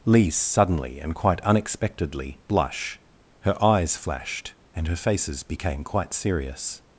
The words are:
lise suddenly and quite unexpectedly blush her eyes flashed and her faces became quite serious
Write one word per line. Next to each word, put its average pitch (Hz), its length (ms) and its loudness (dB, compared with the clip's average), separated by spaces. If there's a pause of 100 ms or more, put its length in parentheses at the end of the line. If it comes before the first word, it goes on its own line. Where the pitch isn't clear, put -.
lise 113 320 6
suddenly 73 640 0
and 76 140 -6
quite 87 280 2
unexpectedly 78 1080 -2
blush - 520 -2 (420)
her - 200 0
eyes 104 360 4
flashed - 560 -8 (200)
and 80 140 -4
her 85 80 -2
faces 90 480 -2
became 73 400 -6
quite 90 300 -4
serious 71 680 -4 (160)